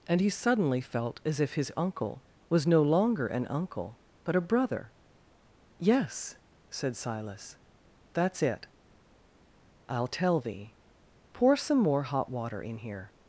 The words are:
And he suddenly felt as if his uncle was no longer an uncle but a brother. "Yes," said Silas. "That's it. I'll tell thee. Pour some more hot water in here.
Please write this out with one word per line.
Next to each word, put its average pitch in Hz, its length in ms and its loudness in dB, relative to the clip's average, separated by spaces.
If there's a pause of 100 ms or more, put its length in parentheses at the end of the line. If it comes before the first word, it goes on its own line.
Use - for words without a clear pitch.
And 175 140 2
he 202 80 4
suddenly 185 520 2
felt 120 440 -4
as 151 140 0
if 147 140 0
his 143 240 -2
uncle 165 460 -4 (260)
was 165 180 4
no 165 140 6
longer 160 460 4
an 123 200 -2
uncle 120 520 -6 (240)
but 170 120 -2
a 185 60 4
brother. 180 520 -2 (840)
"Yes," 208 600 0 (320)
said 127 260 -4
Silas. 107 640 -8 (560)
"That's 175 300 0
it. 127 240 -2 (1200)
I'll 127 200 -2
tell 175 320 0
thee. 107 360 -10 (580)
Pour 262 220 4
some 269 240 0
more 143 240 2
hot 135 260 -2
water 117 320 -6
in 113 180 -10
here. 101 340 -12 (140)